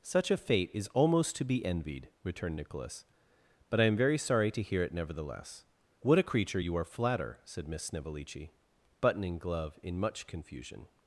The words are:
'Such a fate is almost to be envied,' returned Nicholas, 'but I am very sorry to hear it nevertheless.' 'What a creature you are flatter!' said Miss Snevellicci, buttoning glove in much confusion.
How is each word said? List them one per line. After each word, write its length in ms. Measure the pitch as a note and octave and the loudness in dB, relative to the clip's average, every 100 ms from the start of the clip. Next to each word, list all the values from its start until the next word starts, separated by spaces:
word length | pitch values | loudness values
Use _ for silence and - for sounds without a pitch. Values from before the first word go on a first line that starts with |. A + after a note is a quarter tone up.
'Such 300 | - F#3 - | 2 0 2
a 60 | F#3+ | -2
fate 340 | - G#2+ F2+ | 2 2 2
is 140 | G#2+ G2 | -4 0
almost 460 | B2 D#3 E3 D#3+ | 4 6 6 2
to 100 | - | -2
be 200 | C3 B2+ | 0 0
envied,' 440 | F2+ F2 D2+ C2+ - _ | 2 0 -2 -8 -10 _
returned 340 | - - F2 D#2 | -8 -4 -4 -4
Nicholas, 500 | D2 D2 A#1+ - - _ _ _ _ _ _ | -6 -8 -8 -12 -18 _ _ _ _ _ _
'but 100 | A2+ | 4
I 40 | |
am 120 | A2+ G#2+ | 6 6
very 220 | C3+ D3+ | 4 2
sorry 340 | - A#2 G#2+ | 2 4 4
to 100 | A2+ | 0
hear 220 | G2+ F#2 | 0 0
it 100 | F2 | 0
nevertheless.' 720 | E2+ D#2+ D#2 D2 G#1 - - _ _ _ _ | -2 -4 -6 -6 -8 -12 -18 _ _ _ _
'What 160 | A#2 E3+ | 4 4
a 60 | |
creature 360 | F3+ A#2+ F#2+ F#2+ | 4 0 2 -2
you 180 | F2 E2+ | 0 -2
are 80 | |
flatter!' 560 | D#2+ - A#2+ B2 B1 - | -4 -2 0 0 -4 -10
said 220 | - - D2+ | -12 -10 -8
Miss 240 | D#2 - | -8 -6
Snevellicci, 600 | D#2+ D2 D2+ C#2+ D#2 D2+ _ _ _ _ _ | -8 -6 -8 -10 -12 -14 _ _ _ _ _
buttoning 380 | B2+ G2+ F#2+ E2+ | 2 2 -4 -4
glove 420 | F2+ E2 D#2 - | -2 -2 -4 -8
in 160 | F#2 F2 | -6 -2
much 280 | G#2 - - | -4 -4 -12
confusion. 600 | E2+ - C2+ A#1 G1+ E2+ _ | -12 -12 -14 -14 -16 -18 _